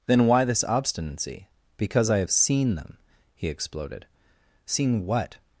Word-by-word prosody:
'Then 125 -1 +6
why 125 +2 +5
this 120 -4 +2
obstinacy?' 85 - -3 0.3
'Because 110 +2 +1
I 110 - +3
have 95 -3 -2
seen 135 -6 +4
them,' 75 - -13 0.4
he - - -6
exploded. 75 -2 -8 0.6
'Seen 120 -9 0
what?' 115 +4 -3
115 Hz, 140 wpm, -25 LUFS, 95-125 Hz, 0.6 s, Then